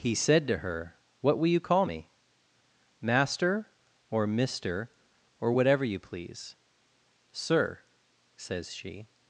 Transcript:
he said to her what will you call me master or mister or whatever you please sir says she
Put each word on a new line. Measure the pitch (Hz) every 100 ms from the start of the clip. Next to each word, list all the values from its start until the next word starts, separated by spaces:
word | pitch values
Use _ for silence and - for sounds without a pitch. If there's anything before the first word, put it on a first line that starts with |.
he | 120
said | 107 - 156 135
to | 95
her | 92 82 85 _ _ _
what | 135 123
will | 165
you | 170
call | - 185
me | 180 80 - _ _ _ _ _ _ _ _ _
master | 110 123 139 - 180 208 214 _ _ _ _
or | 110 104
mister | 110 127 - 95 87 117 _ _ _ _ _
or | 117
whatever | 123 127 139 131
you | 95
please | - 90 87 - - - _ _ _ _ _ _ _
sir | - - 165 92 - _ _ _ _ _ -
says | - 92 78
she | - 92 90 110 _